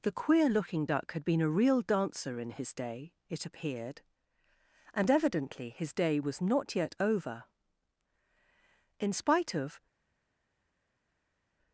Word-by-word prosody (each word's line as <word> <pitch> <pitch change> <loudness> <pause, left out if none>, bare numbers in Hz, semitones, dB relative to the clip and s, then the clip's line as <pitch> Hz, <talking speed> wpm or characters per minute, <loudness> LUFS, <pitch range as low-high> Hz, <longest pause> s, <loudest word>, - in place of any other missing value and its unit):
The 210 - +1
queer 310 - +4
looking 175 -9 0
duck 140 -2 -1
had 160 -4 -7
been 165 -1 +3
a 155 - +3
real 245 +9 +5
dancer 195 - -1
in 120 0 -7
his 135 +1 -7
day, 130 +6 -9 0.2
it 165 +1 -5
appeared; 140 -6 -8 0.9
and 200 0 +1
evidently 165 - +2
his 150 +5 -6
day 160 -5 +1
was 145 -1 -3
not 230 +10 +1
yet 170 -5 -1
over. 175 - 0 1.6
In 205 -1 0
spite 305 - +2
of 140 -2 -5
165 Hz, 130 wpm, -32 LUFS, 140-210 Hz, 1.6 s, real